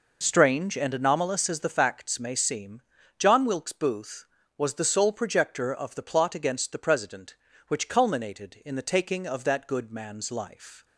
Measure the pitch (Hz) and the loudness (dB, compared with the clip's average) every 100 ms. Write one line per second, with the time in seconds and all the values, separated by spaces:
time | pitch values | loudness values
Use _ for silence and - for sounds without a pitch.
0 | _ _ - 175 143 135 190 131 139 131 | _ _ 0 6 6 4 -6 -4 -4 0
1 | 135 151 180 196 - 160 160 - 131 - | 2 2 0 -2 -4 -4 -4 2 0 0
2 | - - 120 131 - 117 98 110 _ _ | -8 -8 -4 -4 -2 -4 -10 -18 _ _
3 | _ _ 190 247 262 175 - - 147 107 | _ _ 4 4 4 -2 -4 -2 -2 -2
4 | 107 - _ _ _ - 143 - 160 190 | -10 -18 _ _ _ -4 -4 0 0 4
5 | 208 208 220 185 147 - 127 135 135 - | 2 2 0 2 0 -2 -6 -4 -8 -10
6 | - 160 170 175 143 127 - 165 - 147 | 0 2 2 0 -2 -2 -6 -4 2 2
7 | 101 95 92 _ _ _ _ 147 - 240 | 0 -14 -18 _ _ _ _ -4 2 2
8 | 247 139 110 95 101 - 147 135 - 185 | 4 0 -4 -10 -14 -14 -8 -8 0 0
9 | 180 185 180 131 143 139 - 127 113 110 | 0 -6 -4 -2 0 0 -2 -4 -4 -12
10 | 107 107 - 120 98 - - - _ | -10 -10 -6 -6 -8 -14 -20 -20 _